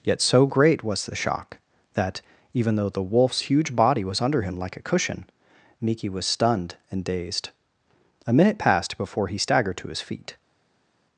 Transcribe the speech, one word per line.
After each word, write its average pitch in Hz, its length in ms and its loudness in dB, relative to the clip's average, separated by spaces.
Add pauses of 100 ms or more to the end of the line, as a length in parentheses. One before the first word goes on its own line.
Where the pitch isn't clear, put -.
Yet 95 180 0
so 135 240 6
great 139 380 2
was 104 220 -4
the - 100 -10
shock, - 420 -6 (360)
that, 95 280 -2 (320)
even 113 220 2
though 104 140 0
the 95 140 -4
wolf's 120 380 2
huge 143 340 0
body 117 280 4
was 95 180 -4
under 131 200 0
him 92 160 -6
like 92 180 -8
a - 60 -14
cushion, - 440 -4 (540)
Miki 110 300 -4
was 92 160 -6
stunned 110 500 0 (140)
and 95 140 -6
dazed. 90 460 -6 (760)
A 117 60 0
minute 180 260 6
passed - 400 2
before 98 300 -4
he 98 100 -6
staggered 107 400 0
to - 100 -12
his 78 120 -8
feet. - 360 -12 (840)